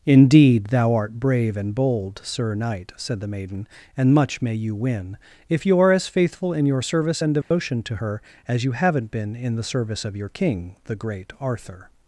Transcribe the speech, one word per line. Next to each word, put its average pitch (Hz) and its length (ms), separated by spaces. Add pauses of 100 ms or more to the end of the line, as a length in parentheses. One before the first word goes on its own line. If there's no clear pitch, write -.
'Indeed, 135 640
thou 117 220
art 110 260
brave 120 360
and 104 200
bold, 117 480
sir 110 320
knight,' 107 420
said 113 220
the 101 80
maiden, 98 400 (280)
'and 131 200
much 143 260
may 113 140
you 110 180
win, 104 420 (320)
if 165 180
you 185 140
are 185 120
as 185 160
faithful 180 460
in 151 120
your 135 160
service 160 420
and 151 140
devotion 147 500
to 113 120
her 104 260 (280)
as 123 160
you 135 80
haven't 131 400
been 107 240
in 120 180
the 113 80
service 110 420
of 101 120
your 101 140
king, 95 440 (120)
the 113 100
great 101 440
Arthur.' 117 500 (180)